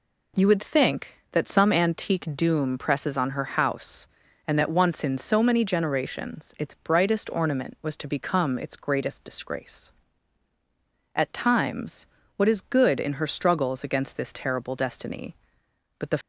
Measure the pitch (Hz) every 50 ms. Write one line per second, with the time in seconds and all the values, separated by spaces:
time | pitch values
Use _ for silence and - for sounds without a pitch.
0 | _ _ _ _ _ _ _ 185 190 196 214 196 - - - 320 254 151 139 -
1 | - - - _ _ _ - 170 - - - 196 202 208 175 165 175 170 165 -
2 | - - 190 175 - 156 143 135 170 165 165 151 139 131 131 135 - - 139 131
3 | - 147 139 139 127 135 135 139 135 - - - 143 123 - - - - - -
4 | - _ _ _ _ _ _ _ _ - 151 151 147 - 165 175 180 175 160 -
5 | - 139 135 131 - - 220 214 233 240 240 233 226 190 185 165 170 151 139 131
6 | 135 - - - - - - 160 - - - - 151 - - _ _ - 160 170
7 | 190 202 220 - - - - 165 165 156 143 131 127 - - _ - 156 147 -
8 | - 139 156 135 - - - 185 170 143 127 120 - - - - - - 143 139
9 | 123 - - - _ - - - - - 73 - - - - - - - _ _
10 | _ _ _ _ _ _ _ _ _ _ _ _ _ _ _ _ _ _ _ _
11 | _ _ _ - 156 _ - - - 240 247 208 143 - - - - - - -
12 | - _ _ _ _ _ _ - 202 214 226 202 _ _ - 254 262 190 139 -
13 | - 147 143 131 156 147 - - - 180 175 143 139 127 131 - - 127 - 135
14 | 135 - - - 123 - - - - 135 127 127 120 - 131 127 135 123 - -
15 | - - - - - - - _ _ _ _ _ _ _ _ _ _ _ _ _
16 | - - 160 151 -